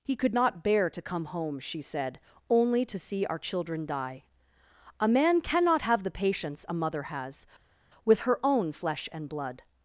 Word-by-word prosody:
"He 270 - -1
could 255 -1 +1
not 245 -9 +2
bear 210 -4 +4
to 175 - -9
come 170 -1 -5
home," 155 -4 -5
she 150 +5 -6
said, 140 -3 -5 0.3
"only 240 +1 +4
to 200 - -6
see 195 +3 -2
our 160 - -3
children 165 -2 -4
die. 130 -3 -5 0.8
A 215 - +3
man 315 +9 +5
cannot 330 -1 +3
have 235 -2 +3
the 190 0 -4
patience 180 -7 -2
a 170 - -5
mother 160 -3 -2
has, 135 0 -6 0.6
with 220 -2 +6
her 245 0 +2
own 235 - +3
flesh 155 -2 -3
and 155 -2 -8
blood." 135 -4 -7
175 Hz, 185 wpm, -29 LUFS, 155-235 Hz, 0.8 s, with